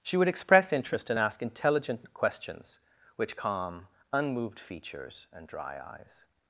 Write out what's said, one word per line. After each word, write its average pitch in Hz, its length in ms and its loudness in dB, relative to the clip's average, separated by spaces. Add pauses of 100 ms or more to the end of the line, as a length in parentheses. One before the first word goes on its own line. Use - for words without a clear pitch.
She - 140 0
would 180 100 6
express 190 460 6
interest 123 360 -2
and 117 100 2
ask 107 240 2
intelligent 143 720 0
questions - 680 -4 (360)
which - 200 -4
calm, 92 540 -4 (240)
unmoved 127 480 -2
features - 720 -12
and 82 160 -16
dry 69 320 -10
eyes. - 460 -16 (240)